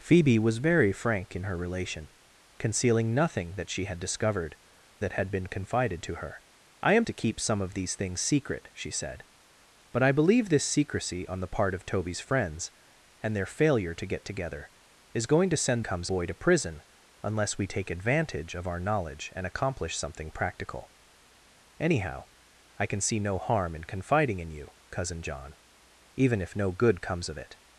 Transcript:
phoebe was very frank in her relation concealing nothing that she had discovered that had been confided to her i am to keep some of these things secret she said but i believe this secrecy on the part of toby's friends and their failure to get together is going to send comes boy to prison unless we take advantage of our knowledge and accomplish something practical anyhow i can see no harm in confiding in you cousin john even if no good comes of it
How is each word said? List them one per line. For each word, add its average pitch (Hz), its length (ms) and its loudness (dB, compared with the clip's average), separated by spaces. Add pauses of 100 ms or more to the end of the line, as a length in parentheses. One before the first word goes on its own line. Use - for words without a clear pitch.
phoebe 143 380 8
was 110 180 2
very 143 340 4
frank 98 440 -2
in 90 80 -4
her 98 120 -4
relation 87 540 -4 (480)
concealing 113 560 2
nothing 117 400 0
that 95 160 -8
she 92 160 -2
had 92 140 -8
discovered 92 580 -2 (420)
that 95 140 -2
had 98 180 -2
been 92 160 -2
confided 107 560 -2
to 85 120 -6
her - 280 -10 (400)
i 170 100 6
am 233 120 6
to - 80 -4
keep - 280 -2
some 104 200 0
of 95 120 -4
these 92 240 -4
things 90 240 -4
secret - 500 0
she - 200 -10
said - 340 -6 (680)
but 120 100 0
i 135 120 6
believe 196 340 6
this 151 160 4
secrecy - 640 -2
on 92 140 -6
the 90 80 -6
part 95 260 0
of 90 100 -10
toby's 90 360 -2
friends 90 500 -2 (500)
and 110 140 -2
their 98 100 0
failure 117 500 2
to 92 100 -8
get 92 180 -4
together 85 480 -8 (420)
is 117 120 0
going 175 240 4
to 160 80 2
send 117 260 0
comes 90 280 -4
boy 87 160 0
to 87 80 -6
prison 87 480 2 (400)
unless 107 340 -2
we 101 80 0
take - 240 -4
advantage 98 640 -2
of 90 140 -6
our 87 120 -4
knowledge 87 540 -4
and 92 140 -6
accomplish - 500 -4
something 78 320 -8
practical - 640 -6 (880)
anyhow 95 460 -2 (520)
i 104 80 0
can 101 160 -4
see 113 180 0
no 101 200 0
harm 92 340 0
in 78 120 -10
confiding 113 540 0
in 82 120 -8
you 73 220 -14 (180)
cousin 87 320 -6
john 69 320 -10 (600)
even 123 240 4
if 87 160 -6
no 98 160 0
good 101 300 4
comes 87 260 -4
of 73 100 -10
it - 200 -14 (200)